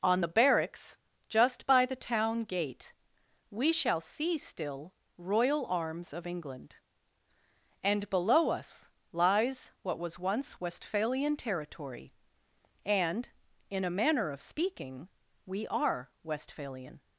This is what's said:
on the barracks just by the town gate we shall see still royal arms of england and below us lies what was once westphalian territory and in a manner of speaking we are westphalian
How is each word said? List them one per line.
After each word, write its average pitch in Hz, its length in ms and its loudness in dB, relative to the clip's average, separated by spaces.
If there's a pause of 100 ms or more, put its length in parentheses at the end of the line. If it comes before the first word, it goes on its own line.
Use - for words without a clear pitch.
on 185 180 4
the 170 80 0
barracks 214 680 2 (300)
just 226 380 2
by 254 200 6
the 254 100 -4
town 226 480 0
gate 165 500 -4 (560)
we 262 220 0
shall 202 280 2
see 320 380 -4
still 147 560 -6 (240)
royal 233 480 2
arms 170 480 -2
of 170 120 -6
england 147 520 -6 (1040)
and 202 260 0
below 220 400 4
us - 400 -6 (220)
lies 202 600 2 (100)
what 175 180 -2
was 170 200 -6
once 202 400 -2
westphalian 247 760 0
territory 147 760 -6 (720)
and 196 440 0 (400)
in 190 140 -2
a 175 60 0
manner 214 400 2
of 139 100 -8
speaking 156 720 -6 (360)
we 196 220 -4
are 208 440 0 (120)
westphalian 139 800 -8 (160)